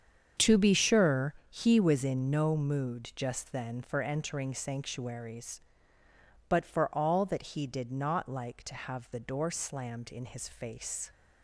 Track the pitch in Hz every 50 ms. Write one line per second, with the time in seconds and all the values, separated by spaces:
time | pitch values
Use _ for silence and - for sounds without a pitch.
0 | _ _ _ - _ _ _ - - - 220 202 196 208 190 - - - 233 220
1 | 190 156 135 131 131 147 - - _ _ - - - 233 233 226 190 165 151 127
2 | 131 135 131 131 131 135 143 151 156 156 160 156 143 143 147 143 131 123 120 120
3 | 117 - - - 135 127 120 - - - - 131 117 117 117 123 120 - - 143
4 | 117 131 147 156 147 - - 143 135 135 131 - - - 135 135 135 - - -
5 | 123 120 117 117 120 113 113 117 - - - - - _ _ _ _ _ _ _
6 | _ _ _ - - _ _ - _ _ 180 170 165 - - 165 156 - - 151
7 | 151 156 175 185 202 185 170 - - - - 156 147 127 120 135 123 120 131 135
8 | 139 147 160 180 - - 131 131 120 120 - - - - 135 - - - 131 131
9 | 127 - - 120 117 - 135 139 156 170 - - - - 151 139 127 120 117 117
10 | 120 - - 120 127 - - 123 - - - - 127 117 113 - - - - -
11 | - - _ _ _ _ _ _